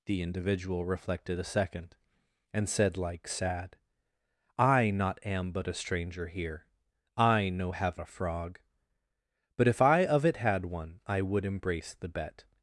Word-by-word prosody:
The 100 Hz, -3 st, -1 dB
individual 90 Hz, 0 st, -2 dB
reflected 90 Hz, 0 st, -4 dB
a -, -, -3 dB
second, 90 Hz, -3 st, -3 dB, 0.6 s
and 105 Hz, -1 st, 0 dB
said 95 Hz, -4 st, +2 dB
like 85 Hz, -2 st, -6 dB
sad: 90 Hz, 0 st, -4 dB, 0.8 s
'I 130 Hz, -5 st, +6 dB
not 95 Hz, -1 st, -1 dB
am 95 Hz, -3 st, -3 dB
but 95 Hz, +1 st, -5 dB
a 90 Hz, -, -2 dB
stranger 85 Hz, 0 st, -4 dB
here, 85 Hz, -3 st, -7 dB, 0.5 s
I 115 Hz, -4 st, +6 dB
no 90 Hz, 0 st, -3 dB
have 90 Hz, -1 st, -3 dB
a -, -, -7 dB
frog; 85 Hz, 0 st, -6 dB, 1.0 s
but 120 Hz, 0 st, +6 dB
if 120 Hz, -, +2 dB
I 155 Hz, +7 st, +8 dB
of 150 Hz, -3 st, +3 dB
it 165 Hz, -, +5 dB
had 100 Hz, -5 st, +1 dB
one, 85 Hz, +2 st, -9 dB
I 100 Hz, -1 st, 0 dB
would 100 Hz, +1 st, 0 dB
embrace 95 Hz, -4 st, -4 dB
the -, -, -10 dB
bet.' -, -, -8 dB
95 Hz, 155 wpm, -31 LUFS, 90-100 Hz, 1.0 s, I